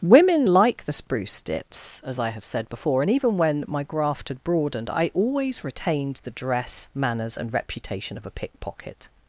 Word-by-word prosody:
Women 285 - +7
like 195 +6 +4
the 150 - -3
spruce - - +3
dips, - - -3
as 130 -1 -6
I 115 -2 -2
have 110 -2 -11
said 110 0 -1
before, 130 +3 -1
and 200 - +1
even 245 -5 +1
when 155 -4 0
my 145 -1 -4
graft 150 -2 -4
had 130 -1 -10
broadened, 145 -9 -2
I 165 +1 -1
always 260 +5 0
retained 140 -1 -4
the 125 - -10
dress, 125 +1 +3
manners 115 -4 -1
and 115 - -7
reputation - - -6
of - - -14
a - - -9
pickpocket. - - -11
145 Hz, 180 wpm, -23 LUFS, 125-190 Hz, -, Women